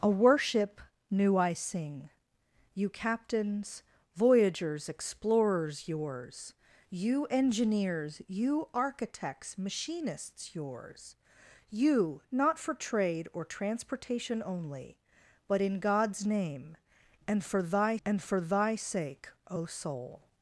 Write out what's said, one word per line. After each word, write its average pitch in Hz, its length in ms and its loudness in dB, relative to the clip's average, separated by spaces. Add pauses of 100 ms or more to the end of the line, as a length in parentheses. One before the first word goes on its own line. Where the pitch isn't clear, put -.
A 208 60 6
worship 214 720 4 (300)
new 196 260 4
I 180 160 4
sing, 151 560 -6 (640)
You 196 160 -2
captains, 208 960 -2 (320)
voyagers, 185 720 4
explorers, 185 1000 0
yours, 147 640 -8 (360)
You 233 360 0
engineers, 208 1000 2
you 254 480 -2
architects, 240 840 -6
machinists, 196 1000 -8
yours, 127 600 -10 (520)
You, 214 540 2 (100)
not 285 260 2
for 311 160 -6
trade 175 600 0
or 170 100 -6
transportation 233 1040 -4
only, 151 540 -8 (500)
But 196 100 4
in 196 200 0
God's 208 460 0
name, 160 520 -4 (500)
and 208 160 0
for 190 180 0
thy 202 440 2
and 190 160 0
for 190 180 0
thy 202 360 0
sake 151 540 -6 (180)
O 170 180 -4
soul. - 640 -10 (140)